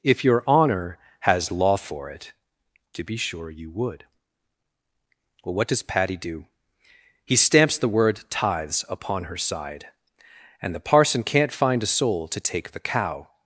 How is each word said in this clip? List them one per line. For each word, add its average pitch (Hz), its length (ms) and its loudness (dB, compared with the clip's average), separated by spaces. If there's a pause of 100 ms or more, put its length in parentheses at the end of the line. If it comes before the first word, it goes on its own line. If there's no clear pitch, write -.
'If 131 200 4
your 120 240 4
honor 117 500 4 (240)
has 90 300 2
law 92 260 4
for 71 320 -10
it, - 240 -16 (600)
to - 100 -8
be 107 140 -6
sure 82 320 -8
you 80 220 -12
would.' 98 340 -6 (1400)
Well, 90 120 -6
what 107 120 0
does - 160 -2
Paddy 95 340 -2
do? 82 280 -10 (800)
He - 100 0
stamps 151 420 4
the 123 120 0
word 110 400 2
'Tithes' 80 600 -2
upon 95 360 -6
her 90 120 -10
side, 73 500 -8 (760)
and 85 140 -6
the 78 40 -10
parson 147 440 4
can't 143 280 0
find 127 300 0
a 107 60 -4
soul 95 400 -2
to - 120 -6
take - 320 -6
the - 80 -14
cow. 85 520 -4 (140)